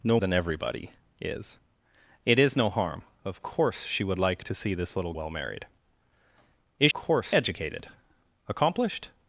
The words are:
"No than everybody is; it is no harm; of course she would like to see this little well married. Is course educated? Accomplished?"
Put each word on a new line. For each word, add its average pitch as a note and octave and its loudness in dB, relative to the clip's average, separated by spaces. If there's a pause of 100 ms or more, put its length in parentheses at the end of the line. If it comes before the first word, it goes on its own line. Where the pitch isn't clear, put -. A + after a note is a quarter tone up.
"No A2+ 4
than G2 2
everybody E2 -2 (280)
is; - -8 (680)
it A#2 6
is C#3 4
no A2+ 4
harm; F2+ -2 (240)
of F#2+ -8
course - -2
she - -4
would F#2+ 0
like F#2 0
to - -6
see G2+ -4
this F2 -4
little E2+ -4
well D#2+ -6
married. C2 -8 (1120)
Is D3 6
course - 0
educated? F#2+ 0 (580)
Accomplished?" - 0 (200)